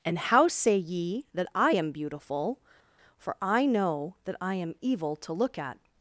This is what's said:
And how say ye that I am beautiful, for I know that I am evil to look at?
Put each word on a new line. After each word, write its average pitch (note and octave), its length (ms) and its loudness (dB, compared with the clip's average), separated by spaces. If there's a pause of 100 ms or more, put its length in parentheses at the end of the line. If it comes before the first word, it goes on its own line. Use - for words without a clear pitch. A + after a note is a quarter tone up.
And E3+ 140 -2
how B3+ 300 6
say A3 300 2
ye F3 560 -4
that F3+ 200 -2
I A#3+ 180 4
am D#3+ 200 2
beautiful, D3 680 -6 (580)
for - 220 -8
I A3 260 2
know F#3 480 0 (100)
that F#3 160 -8
I F#3+ 140 -2
am F3 260 -6
evil E3 360 -2
to - 160 -10
look A3+ 260 -2
at? C3 300 -10 (120)